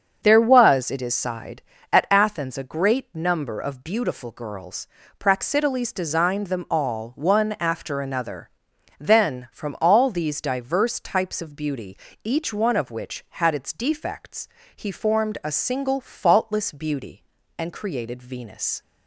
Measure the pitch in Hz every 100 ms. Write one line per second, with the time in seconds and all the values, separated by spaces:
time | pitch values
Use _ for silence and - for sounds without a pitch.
0 | _ _ 208 220 226 254 196 135 - 127
1 | 123 - 127 117 - 113 _ _ _ 190
2 | - 196 208 - 131 139 127 156 196 262
3 | - 160 175 170 127 107 - 131 143 202
4 | 196 - 120 - 113 101 90 - - _
5 | - _ 202 196 - 285 294 254 247 -
6 | 160 160 175 196 185 180 - 160 135 113
7 | 117 123 156 208 214 214 170 160 - 139
8 | 135 131 113 92 104 _ _ _ _ _
9 | 151 220 180 127 123 - 151 - 170 214
10 | 262 175 160 147 143 127 120 175 226 -
11 | - 190 185 - 160 147 147 131 98 95
12 | - - 220 277 - 208 226 220 127 113
13 | 101 - _ - 170 147 - - 254 302
14 | 107 76 - - - _ - _ 202 -
15 | 214 220 214 202 156 - - 254 269 269
16 | - - 175 190 - 214 - 143 156 143
17 | 98 - _ _ _ - 170 - 208 135
18 | 113 123 123 127 113 - - - _ _